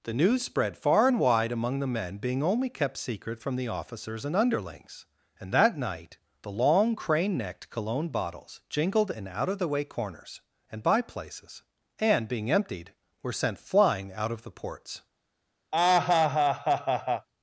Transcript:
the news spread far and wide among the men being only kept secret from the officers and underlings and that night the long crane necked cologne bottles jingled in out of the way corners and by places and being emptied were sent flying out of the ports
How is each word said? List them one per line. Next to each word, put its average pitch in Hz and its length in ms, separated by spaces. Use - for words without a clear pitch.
the 113 120
news 214 260
spread 107 380
far 180 280
and 247 140
wide 117 320
among 120 280
the 131 140
men 98 260
being 127 220
only 233 280
kept 139 260
secret 113 460
from 127 160
the 127 100
officers 110 560
and 147 100
underlings 113 720
and 98 160
that 185 220
night 90 440
the 104 100
long 170 440
crane 170 400
necked 101 340
cologne 120 380
bottles 92 640
jingled 190 420
in 104 160
out 107 220
of 196 80
the 180 100
way 143 160
corners - 560
and 110 100
by 208 200
places - 640
and 151 300
being 113 200
emptied 123 440
were 123 120
sent 110 240
flying 117 560
out 110 180
of 113 120
the 107 80
ports - 500